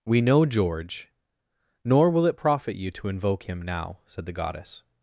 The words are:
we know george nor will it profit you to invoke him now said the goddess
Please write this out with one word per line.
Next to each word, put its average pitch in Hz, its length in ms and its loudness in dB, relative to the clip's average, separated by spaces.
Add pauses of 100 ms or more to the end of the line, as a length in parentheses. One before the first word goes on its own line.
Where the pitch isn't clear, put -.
we 117 160 4
know 135 240 4
george 87 640 -4 (720)
nor 139 260 6
will 165 160 2
it 160 120 0
profit 143 400 -2
you 95 160 -6
to - 180 -8
invoke 95 340 -2
him 90 180 -8
now 87 460 -8
said - 180 -12
the 87 80 -10
goddess 82 500 -8 (200)